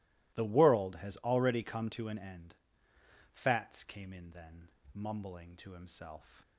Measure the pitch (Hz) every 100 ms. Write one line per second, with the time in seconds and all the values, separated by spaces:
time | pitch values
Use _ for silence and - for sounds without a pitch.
0 | _ _ _ - 113 117 160 113 95 92
1 | 101 - 120 123 127 120 104 117 113 -
2 | 110 107 98 90 85 - _ _ _ _
3 | _ - - - 135 117 104 - - 104
4 | 95 92 87 87 80 85 85 _ - 101
5 | 104 107 98 87 85 87 101 90 90 -
6 | 82 78 - - _